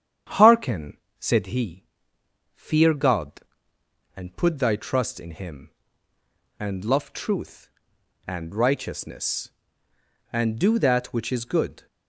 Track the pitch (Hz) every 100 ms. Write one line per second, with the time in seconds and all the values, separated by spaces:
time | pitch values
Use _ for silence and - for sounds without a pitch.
0 | _ _ - - 220 233 - 95 73 -
1 | _ _ - 113 98 127 107 87 _ _
2 | _ _ _ _ _ _ - 156 160 147
3 | 135 104 76 - _ _ _ _ _ _
4 | _ - 92 - 170 151 123 104 - 131
5 | 117 - 85 80 90 71 - _ _ _
6 | _ _ _ _ _ _ 104 95 104 139
7 | - - - 185 87 - - _ _ _
8 | _ _ - 90 82 101 123 139 - -
9 | - 60 - - - _ _ _ _ _
10 | _ _ _ 120 113 113 190 226 143 123
11 | - 117 - 123 117 170 98 - _ _